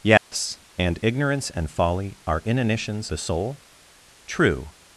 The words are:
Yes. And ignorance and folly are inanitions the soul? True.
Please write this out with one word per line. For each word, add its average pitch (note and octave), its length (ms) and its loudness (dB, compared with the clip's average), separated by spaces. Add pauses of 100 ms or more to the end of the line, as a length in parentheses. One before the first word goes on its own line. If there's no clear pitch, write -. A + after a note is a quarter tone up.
Yes. - 540 4 (200)
And F2 260 0
ignorance C#3 480 -2
and D#2+ 180 -4
folly F#2+ 560 -2
are D#2+ 180 0
inanitions A2 680 -2
the - 80 -4
soul? F#2+ 460 -4 (640)
True. D2 440 0 (260)